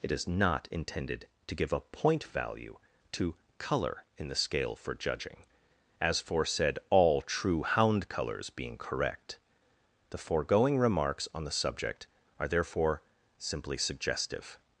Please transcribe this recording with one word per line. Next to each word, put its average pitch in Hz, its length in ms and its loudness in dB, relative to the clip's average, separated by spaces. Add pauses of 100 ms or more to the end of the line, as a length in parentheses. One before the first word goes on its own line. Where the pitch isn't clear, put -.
It - 100 -2
is 71 160 0
not 87 440 2
intended 67 560 -6 (200)
to - 80 -4
give 78 180 0
a 71 80 0
point - 420 0
value 57 540 -8 (360)
to 87 220 0 (220)
color - 460 -2 (140)
in 76 100 -8
the 69 80 -6
scale 64 400 0
for - 200 -8
judging, - 420 -4 (640)
as 82 200 2
for 82 260 0
said, 73 340 0 (100)
all 85 320 6
true 82 420 0
Hound 110 460 2
colors 55 400 -4
being 60 280 -8
correct. - 600 -4 (720)
The - 80 -8
foregoing 101 600 4
remarks 87 560 2
on 80 100 -6
the 73 80 -6
subject - 560 -4 (320)
are 76 80 -2
therefore 80 540 2 (360)
simply 71 400 -6
suggestive. - 840 -4 (220)